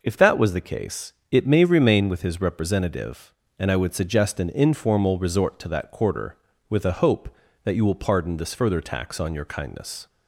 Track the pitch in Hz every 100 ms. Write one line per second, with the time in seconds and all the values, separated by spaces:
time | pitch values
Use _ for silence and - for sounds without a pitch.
0 | - - 196 185 107 87 - 60 - -
1 | - _ _ 131 131 151 175 170 120 104
2 | 101 90 92 87 90 - 82 98 90 65
3 | 55 - - _ _ - 95 95 92 -
4 | 90 110 101 - 87 143 147 151 113 104
5 | 98 92 90 95 92 _ 87 78 - -
6 | 107 82 52 - _ _ _ 107 92 87
7 | 165 104 - _ _ _ - 98 104 92
8 | - 95 82 82 82 - 117 85 - 64
9 | - - 80 76 73 - 71 - - -
10 | - _